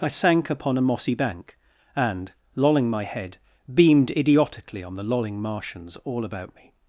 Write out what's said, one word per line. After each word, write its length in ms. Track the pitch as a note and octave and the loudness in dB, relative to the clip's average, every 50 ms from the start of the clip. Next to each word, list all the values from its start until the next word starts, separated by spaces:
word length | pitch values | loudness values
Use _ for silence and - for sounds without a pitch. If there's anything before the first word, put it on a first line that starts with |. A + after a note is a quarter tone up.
| D#3+ | -4
I 40 | |
sank 420 | D3 - - - F3+ E3 E3 D#3+ - | -4 -2 2 2 4 4 4 2 0
upon 300 | D3+ C3+ - C#3+ B2+ C3 | -6 -4 -2 -2 0 2
a 40 | |
mossy 320 | B2+ B2+ A#2+ A2+ - - B2 | 2 0 0 0 -2 -4 -2
bank 440 | - C#3 A#2 F2 F2 - - _ _ _ _ _ _ _ _ _ | -2 -2 -4 -4 -8 -16 -20 _ _ _ _ _ _ _ _ _
and, 380 | - B2+ A2+ F#2+ F2+ F#2 - _ _ _ _ _ | -2 -2 -2 -2 -6 -10 -12 _ _ _ _ _
lolling 320 | C3 C3+ D3 D#3 D3 B2 A#2 | 2 2 4 4 2 2 0
my 160 | A2+ G#2+ G#2 | -2 -4 -6
head, 320 | - - A#2 F#2+ F#2 - _ _ _ _ _ _ - | -6 -8 -10 -10 -10 -14 _ _ _ _ _ _ -2
beamed 400 | B2+ D3 F3 E3 D3+ C#3+ C3 A#2+ | 4 6 6 8 8 6 6 4
idiotically 680 | - D#3 C#3 D3 C#3+ D3+ D3 - - - - - - G2 | 0 0 4 4 4 4 4 0 -4 -18 -16 -12 -12 -10
on 140 | F2+ F2+ F#2+ | -10 -10 -8
the 80 | F#2+ G2+ | -8 -4
lolling 380 | G#2+ B2 B2 A2+ G#2 G2+ G#2 | -2 -2 -2 -2 -4 -4 -6
Martians 560 | G#2 A2 G#2+ G2+ - - - F2 E2+ E2+ - - _ | -6 -6 -6 -6 -8 -12 -14 -14 -16 -16 -18 -14 _
all 180 | C#3+ B2 A#2+ A2+ | -8 -6 -6 -6
about 320 | G2 G2 F#2+ F2+ - _ | -6 -8 -10 -12 -12 _
me. 160 | - _ _ _ _ _ | -20 _ _ _ _ _